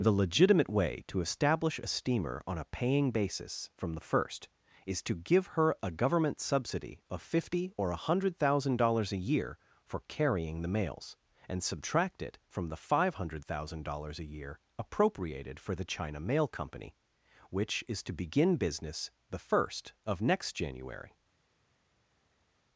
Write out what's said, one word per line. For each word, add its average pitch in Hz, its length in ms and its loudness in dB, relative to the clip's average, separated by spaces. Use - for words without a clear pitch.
The 101 180 6
legitimate 147 500 6
way 87 400 2
to 95 120 0
establish 156 560 0
a - 80 -8
steamer 85 640 0
on 87 100 -2
a 78 80 -4
paying 135 460 2
basis - 680 -4
from 85 160 -2
the 80 80 -6
first - 480 -2
is 95 160 -4
to 117 100 -2
give 165 400 2
her 160 300 4
a 95 80 0
Government 147 480 2
subsidy - 720 -2
of 90 100 -6
fifty 180 540 -2
or 92 160 0
a - 60 -2
hundred 185 400 0
thousand 139 400 4
dollars 113 340 4
a 98 60 -2
year 95 400 0
for - 240 -8
carrying 85 540 0
the 85 120 0
mails, 98 440 -2
and 92 120 0
subtract 151 600 -2
it 67 160 -10
from 90 200 -4
the 78 100 -6
five 170 380 0
hundred 82 280 -6
thousand 78 400 -6
dollars 76 360 -8
a 82 60 -8
year 76 360 -12
appropriated 78 840 0
for - 160 -4
the 82 80 -4
China 76 380 -6
Mail 135 260 0
Company, 53 480 -10
which - 400 -2
is 101 140 -4
to - 100 -6
begin 135 420 2
business 80 560 -2
the 90 80 -6
first - 520 0
of 98 160 -2
next 151 320 0
January. 64 680 -8